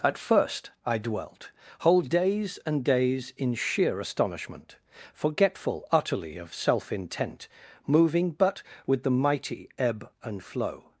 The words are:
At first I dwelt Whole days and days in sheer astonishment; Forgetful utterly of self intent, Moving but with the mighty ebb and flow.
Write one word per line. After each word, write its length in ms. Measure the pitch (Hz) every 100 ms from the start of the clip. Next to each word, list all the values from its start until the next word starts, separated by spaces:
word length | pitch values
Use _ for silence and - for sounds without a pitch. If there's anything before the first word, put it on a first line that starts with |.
At 140 | 135 139
first 540 | - 226 - - - _
I 140 | - 113
dwelt 540 | 113 104 78 - - _ - -
Whole 220 | 165 180
days 560 | 135 170 185 208 208 -
and 180 | - 151
days 500 | 131 127 127 131 127 -
in 160 | 127
sheer 460 | 120 - - 170 95
astonishment; 760 | 101 - 104 87 - 73 - - _ - -
Forgetful 760 | _ 156 151 196 - - 85 -
utterly 460 | 160 - 110 82 80
of 180 | 87
self 360 | - - 120 -
intent, 560 | 104 90 - 107 65 - - - -
Moving 460 | - 151 165 170 180
but 320 | 151 190 - - - -
with 160 | 131
the 100 | 131
mighty 560 | 127 143 143 - 113 - -
ebb 340 | 123 110 - _
and 200 | 120 101
flow. 420 | - 127 104 67 _ _